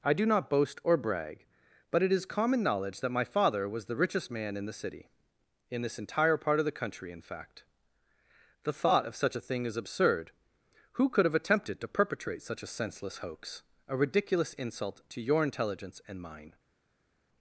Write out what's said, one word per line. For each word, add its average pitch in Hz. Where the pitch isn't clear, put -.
I 143
do 180
not 214
boast 143
or 165
brag, 90
but 170
it 185
is 185
common 240
knowledge 98
that 127
my 123
father 110
was 107
the 120
richest 170
man 107
in 101
the 104
city, -
in 120
this 120
entire 156
part 151
of 151
the -
country, 98
in 82
fact. -
The 151
thought -
of 113
such -
a 117
thing 123
is 110
absurd. 104
Who 262
could 185
have 156
attempted 190
to 113
perpetrate -
such -
a 101
senseless -
hoax, -
a 135
ridiculous 165
insult 110
to 123
your 147
intelligence 101
and 95
mine?" 78